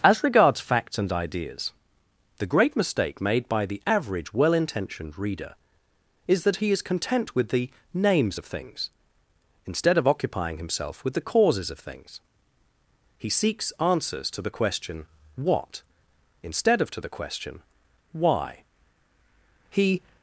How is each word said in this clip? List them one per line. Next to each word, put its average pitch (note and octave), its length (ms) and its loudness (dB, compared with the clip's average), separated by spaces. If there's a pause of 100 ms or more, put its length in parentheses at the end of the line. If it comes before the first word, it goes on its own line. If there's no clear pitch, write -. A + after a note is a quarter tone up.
As F#3+ 200 6
regards G#3+ 360 6
facts - 380 -2
and G2 160 0
ideas, E2+ 600 -4 (680)
the G2+ 80 -2
great G3 280 2
mistake G2+ 460 -2
made A2 260 0
by G#2+ 200 0
the G2 180 -8
average A2 480 -2
well D3 200 4
intentioned G2+ 640 -4
reader G2 360 -6 (720)
is F#3 160 2
that G3 120 2
he G#3 160 -2
is F#3+ 100 0
content - 540 -2
with A#2+ 140 0
the B2 200 0 (240)
names F3 460 2
of E2 80 -10
things - 460 -10 (760)
instead E3+ 320 2
of C3 100 4
occupying F#2 500 0
himself D#2+ 460 -6
with - 120 -4
the D#3+ 120 -4
causes C#3 420 2
of D2+ 100 -10
things. - 420 -16 (960)
He A2 120 -8
seeks G#3+ 500 -2
answers D#3+ 520 0
to - 100 -8
the G2 80 -4
question F2 560 -4 (300)
What? C3+ 480 -2 (580)
instead G#3 400 2
of C#3+ 100 0
to - 100 -8
the E2+ 80 -8
question - 520 -10 (520)
Why? C3 500 0 (1040)
He F#3+ 340 2 (200)